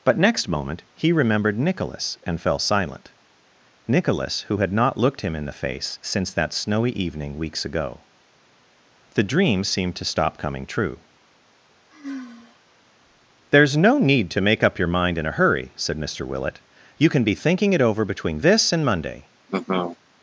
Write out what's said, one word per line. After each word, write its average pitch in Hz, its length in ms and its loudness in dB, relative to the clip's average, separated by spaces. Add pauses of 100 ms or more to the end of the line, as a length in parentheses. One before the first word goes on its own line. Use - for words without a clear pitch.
But 226 140 4
next 226 300 2
moment 76 360 -4 (120)
he 160 160 0
remembered 107 480 2
Nicholas, 151 640 -4
and 85 140 -2
fell 78 180 0
silent; 87 540 -4 (760)
Nicholas, 113 600 0
who 101 140 -2
had 95 120 0
not 113 260 0
looked 127 240 0
him 85 140 -4
in 76 100 -6
the 69 60 -6
face - 500 -8
since 92 300 -4
that 80 220 -2
snowy 110 380 -2
evening 76 440 -6
weeks 78 300 -6
ago. 73 380 -6 (1120)
The 113 80 2
dream 110 420 2
seemed 90 320 -4
to 95 80 -10
stop - 320 -2
coming 67 280 -6
true. 85 360 -6 (2500)
"There's 147 260 6
no 226 200 6
need 135 340 2
to 95 100 0
make 104 200 4
up 107 160 2
your 90 100 2
mind 87 280 2
in 80 80 -2
a 78 140 -4
hurry," 82 380 0
said - 200 -4
Mister 73 300 -8
Willett, 67 340 -6 (380)
"you 151 100 4
can 139 160 2
be 101 100 4
thinking 185 380 0
it 170 80 2
over 110 240 2
between 90 360 -4
this 185 340 2
and 165 120 0
Monday." 73 460 -4 (920)